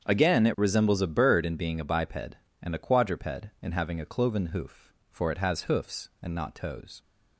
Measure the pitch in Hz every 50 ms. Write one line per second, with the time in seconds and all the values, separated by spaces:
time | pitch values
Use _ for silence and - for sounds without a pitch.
0 | _ - 107 104 147 170 180 123 110 117 - - 104 98 92 110 107 104 101 92
1 | 95 85 78 117 127 139 113 87 80 85 82 71 82 82 82 80 78 71 82 82
2 | 80 - - 76 57 - - _ _ _ _ _ - 87 82 80 - - 127 123
3 | 120 95 87 71 - 80 67 - - 101 _ _ - 90 82 92 82 78 87 80
4 | 78 _ - - 123 123 107 104 92 80 85 90 67 - - - _ _ _ _
5 | _ _ _ - 87 82 76 90 98 92 87 - - - 156 82 - - - -
6 | - _ _ _ - 87 85 85 78 - - - - 82 69 - - - - -
7 | _ _ _ _ _ _ _